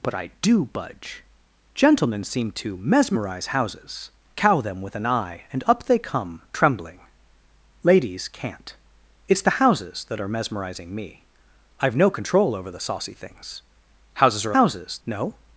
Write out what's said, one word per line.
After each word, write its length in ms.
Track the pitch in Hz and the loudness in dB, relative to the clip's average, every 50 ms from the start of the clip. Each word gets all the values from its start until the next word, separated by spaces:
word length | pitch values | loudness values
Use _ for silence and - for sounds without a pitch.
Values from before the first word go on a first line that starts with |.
| - | -4
"But 100 | 123 104 | -4 -4
I 180 | 92 87 87 _ _ | -4 -10 -10 _ _
do 240 | - 208 240 208 143 | 2 4 4 4 2
budge. 580 | - _ 104 85 - - - - - - - - _ _ _ _ _ _ _ _ _ _ | -2 _ -10 -10 -10 -14 -16 -16 -16 -16 -16 -20 _ _ _ _ _ _ _ _ _ _
Gentlemen 480 | - 262 294 311 - 160 120 107 104 98 | 4 6 6 8 6 4 0 0 -4 -6
seem 280 | - - 127 117 107 | -4 -4 -4 -4 -4
to 260 | - - - 110 95 | -6 -6 -8 -6 -8
mesmerize 720 | 90 95 131 220 285 180 - - 113 104 95 92 90 - | -4 0 2 4 4 4 2 0 -2 -2 -4 -6 -8 -8
houses 640 | - - 135 120 98 - - - - - - - - _ _ _ _ _ - | -4 -2 -2 -2 -2 -6 -12 -16 -16 -16 -14 -16 -16 _ _ _ _ _ 2
cow 180 | - 208 196 147 | 4 4 4 4
them 220 | 107 104 92 92 | 0 -4 -6 -8
with 140 | 95 98 - | -10 -10 -8
an 100 | 107 107 | -6 -2
eye, 380 | 120 127 120 98 87 85 85 - - - | -2 0 -2 -2 -4 -10 -14 -14 -8 -8
and 100 | 131 - | -4 2
up 160 | - 240 240 - | 2 0 0 2
they 160 | - 247 226 | 0 0 0
come, 420 | - - - 127 101 87 82 82 - _ | 0 -4 -6 -6 -6 -6 -12 -16 -16 _
trembling. 480 | - - 170 147 127 95 82 80 71 - - _ _ _ _ _ _ _ _ _ _ _ _ _ _ _ - | 0 2 2 2 2 0 -8 -14 -16 -20 -20 _ _ _ _ _ _ _ _ _ _ _ _ _ _ _ 2
Ladies 440 | 170 185 185 135 101 90 92 - | 4 4 4 4 0 -8 -10 -12
can't. 480 | - - - - 117 - - - - - _ _ _ _ _ _ _ _ _ _ | -14 -12 -12 -12 -12 -12 -12 -18 -20 -20 _ _ _ _ _ _ _ _ _ _
It's 160 | - 190 190 - | 0 0 2 2
the 180 | 196 - - | 0 2 4
houses 420 | 262 262 190 120 95 85 - - - _ | 4 4 4 2 -2 -10 -12 -14 -10 _
that 100 | 113 107 | -8 -6
are 80 | 101 | -4
mesmerizing 680 | 98 110 113 110 - 110 101 95 92 92 - 87 85 95 | -4 -4 -4 -4 -4 -4 -6 -6 -6 -8 -10 -10 -10 -10
me. 320 | 110 104 87 - _ _ _ _ _ _ _ _ _ _ _ _ _ | -10 -10 -10 -14 _ _ _ _ _ _ _ _ _ _ _ _ _
I've 160 | - 135 110 | 0 0 4
no 140 | 131 185 202 | 4 4 4
control 460 | - - 101 - - 190 208 151 110 | 2 -2 -4 2 4 4 4 4 0
over 160 | 95 90 95 | -4 -8 -10
the 80 | 87 87 | -10 -10
saucy 340 | - - 101 95 - - 101 | -6 -6 -6 -6 -6 -10 -12
things. 480 | - - 92 - - - - - - _ _ _ _ _ _ _ _ _ _ _ | -12 -16 -16 -16 -18 -18 -18 -18 -18 _ _ _ _ _ _ _ _ _ _ _
Houses 280 | - 135 127 107 107 101 | 4 4 4 4 2 -4
are 80 | 113 104 | 2 4
houses. 420 | 262 254 165 107 92 80 - - - _ | 4 4 4 2 -4 -10 -12 -14 -10 _
No?" 300 | 117 107 101 123 202 240 _ _ _ _ | -8 -4 -4 -4 -6 -6 _ _ _ _